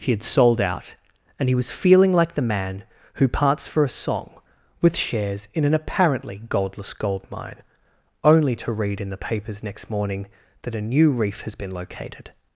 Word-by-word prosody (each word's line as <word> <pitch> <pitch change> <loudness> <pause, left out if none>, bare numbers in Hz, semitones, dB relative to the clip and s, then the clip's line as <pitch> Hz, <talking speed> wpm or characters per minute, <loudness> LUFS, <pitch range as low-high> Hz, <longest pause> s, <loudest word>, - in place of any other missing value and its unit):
He 130 - 0
had 110 -2 -2
sold 120 -2 +4
out, 90 -5 -3 0.4
and 135 - -1
he 130 - +3
was 125 -1 0
feeling 185 +1 +6
like 170 -2 +3
the 145 - -2
man 100 -3 -3 0.3
who 135 - +4
parts 140 +3 +1
for 155 - +2
a 145 - 0
song - - -4 0.4
with 170 -1 +4
shares 105 -2 -1
in 155 - -1
an 145 +2 +3
apparently 155 - 0
goldless 95 0 -3
gold 95 -2 -4
mine, - - -11 0.6
only 150 -5 +6
to 115 - -5
read 105 -2 -3
in 100 -2 -6
the - - -6
papers 105 +2 -6
next 105 +1 -7
morning 100 -2 -3 0.4
that 120 - -7
a 110 - -4
new 145 +8 +4
reef 110 -5 -2
has 110 - -5
been 100 -2 -9
located. 90 -1 -11
115 Hz, 185 wpm, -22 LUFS, 100-145 Hz, 0.6 s, feeling